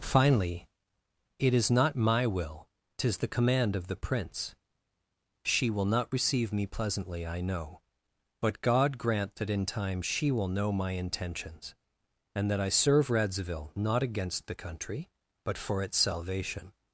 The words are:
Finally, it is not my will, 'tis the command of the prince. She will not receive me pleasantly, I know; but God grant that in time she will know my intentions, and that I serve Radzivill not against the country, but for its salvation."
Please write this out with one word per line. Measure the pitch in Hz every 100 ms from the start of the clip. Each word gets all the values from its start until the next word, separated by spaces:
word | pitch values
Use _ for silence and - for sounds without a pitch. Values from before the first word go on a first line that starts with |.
Finally, | - 135 139 123 90 85 - _ _ _ _ _ _ _
it | 135
is | 123 110
not | 123 147
my | 131 110 113 123
will, | 92 78 78 - _ _ -
'tis | 123 101
the | 113
command | - 120 131 113 95
of | 90
the | 92
prince. | - 127 85 - - - _ _ _ _ _ _ _ _
She | - - 120
will | 104 98
not | 113 -
receive | 131 - 127 113
me | 104 101
pleasantly, | - 107 101 92 85 82
I | 85
know; | 92 92 76 85 _ _ _ _ _ _
but | 110 -
God | 123 123 143 131
grant | 117 107 98 -
that | 101
in | 104 95
time | - 98 92
she | - - 147
will | 123 95
know | 95 104
my | 98 92
intentions, | 92 90 - 90 85 82 80 - - _ _ _ _ _
and | 104 101
that | 101
I | 95
serve | - 143 147 143
Radzivill | 117 104 92 87 80 76 -
not | 107 117
against | 131 107 92 - -
the | -
country, | 87 82 - 110 175 _ _ _
but | - 101
for | - 98
its | 95 -
salvation." | 101 85 87 95 92 - 87 _ _